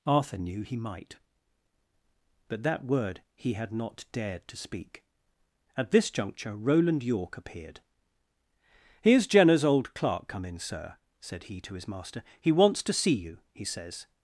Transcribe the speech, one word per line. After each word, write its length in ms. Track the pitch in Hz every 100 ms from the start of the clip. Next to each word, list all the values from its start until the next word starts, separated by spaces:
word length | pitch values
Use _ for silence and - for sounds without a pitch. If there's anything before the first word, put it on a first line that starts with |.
Arthur 320 | - 151 143 92
knew 240 | 87 98
he 140 | 107 123
might. 420 | 113 90 - - _ _ _ _ _ _ _ _ _ _ _ _ _
But 160 | 110
that 200 | 139 165
word 380 | 127 139 101 90 _ _
he 180 | 123
had 180 | 104 110
not 340 | 113 113 - -
dared 360 | 123 104 87 -
to 80 | -
speak. 480 | - 98 80 - _ _ _ _ _ _ _ -
At 140 | 123
this 180 | 220 -
juncture, 460 | - 101 - 113 104
Roland 480 | 113 160 170 156
Yorke 340 | 120 110 90 -
appeared. 420 | - 87 80 - _ _ _ _ _ _ _ _ _ _ _ _
"Here's 260 | 214 254 202
Jenner's 360 | 202 170 165
old 300 | 147 139 123
clerk 340 | - 139 90 -
come 160 | 101
in, 160 | 90 87
sir," 380 | - 82 82 - _ _
said 240 | - 90
he 160 | - 92
to 120 | -
his 140 | 92 95
master. 360 | 95 92 - - _
"He 120 | 165
wants 300 | 160 208 -
to 100 | -
see 200 | - 202 120
you, 240 | 82 85 _
he 100 | -
says." 440 | 101 - 85 - - _